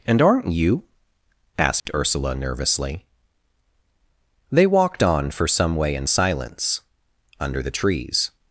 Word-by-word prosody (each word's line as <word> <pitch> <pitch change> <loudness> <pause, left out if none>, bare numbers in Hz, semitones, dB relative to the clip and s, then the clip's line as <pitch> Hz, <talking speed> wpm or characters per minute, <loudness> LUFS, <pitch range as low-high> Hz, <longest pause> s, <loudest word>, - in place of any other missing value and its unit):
"And 115 +3 +3
aren't 220 +11 +5
you?" 85 +1 +1 0.7
asked - - +1
Ursula 70 -2 0
nervously. 65 +1 -2 1.4
They 175 +3 +6
walked 190 -2 +2
on 70 -5 +2
for - - -3
some 85 -2 +2
way 75 -2 -1
in 70 0 -6
silence, 65 -2 0 0.6
under 70 -2 -4
the - - -6
trees. - - -1
75 Hz, 120 wpm, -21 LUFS, -, 1.4 s, They